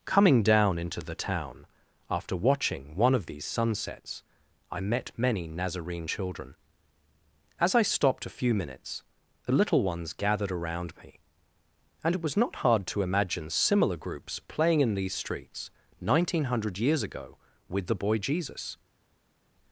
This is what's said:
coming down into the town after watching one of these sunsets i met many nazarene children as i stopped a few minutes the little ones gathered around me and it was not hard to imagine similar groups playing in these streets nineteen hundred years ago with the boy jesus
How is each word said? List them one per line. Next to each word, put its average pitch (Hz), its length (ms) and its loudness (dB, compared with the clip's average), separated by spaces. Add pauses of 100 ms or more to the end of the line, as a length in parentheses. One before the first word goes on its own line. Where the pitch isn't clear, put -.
coming 165 360 6
down 104 380 4
into 85 200 -4
the 82 160 -6
town 71 520 -6 (440)
after 92 260 -2
watching 85 600 0
one 123 180 4
of 104 120 0
these 73 200 -10
sunsets - 760 -4 (480)
i 87 80 -6
met 107 380 -2
many 113 280 0
nazarene 85 640 -4
children 78 500 -6 (1040)
as 185 140 2
i 240 80 6
stopped - 440 2
a - 120 -12
few 123 160 2
minutes 80 500 -4 (440)
the 123 80 2
little 175 260 4
ones 85 320 -2
gathered 101 380 0
around 85 520 -4
me - 160 -20 (840)
and 175 100 2
it 175 80 -2
was 160 160 -2
not 247 200 2
hard 110 300 4
to - 140 -2
imagine 92 480 0
similar 151 480 2
groups 80 420 -8
playing 160 420 0
in 117 120 4
these 95 220 -2
streets - 560 -8 (280)
nineteen 151 460 2
hundred 110 320 0
years 135 240 0
ago 69 380 -8 (300)
with 92 180 -2
the 90 80 2
boy 104 220 0
jesus 143 600 -4 (960)